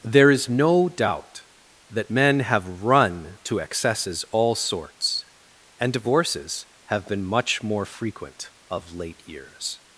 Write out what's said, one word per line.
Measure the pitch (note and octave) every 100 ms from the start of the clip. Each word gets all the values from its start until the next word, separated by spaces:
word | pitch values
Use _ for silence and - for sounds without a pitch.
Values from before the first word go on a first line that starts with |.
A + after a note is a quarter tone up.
There | A#2+ C#3 C#3
is | C3+ -
no | B2 D#3 F3 F3+
doubt | - G#2+ D#2 - - - _ _ _ _
that | A2 G#2
men | A#2+ C#3 C#3
have | A#2 A2 F#2 F2+
run | G#2+ C3+ A2 F2 D#2+ G2
to | - G#2
excesses | D#2 - B2 A2 F#2+ E2 -
all | A2 A#2
sorts, | A2 - F#2 D2 _ - - - _ _ _ _ -
and | B2
divorces | B2 A2 C#3+ E3+ - D2+ - - _
have | - G#2
been | F2+ G2+
much | F#2+ A2+ B2 -
more | G#2+ G#2
frequent | F#2+ - A2+ - C#2 - - _ _
of | F2 E2+
late | E2+ E2+ E2 -
years. | D2+ C2 - - - _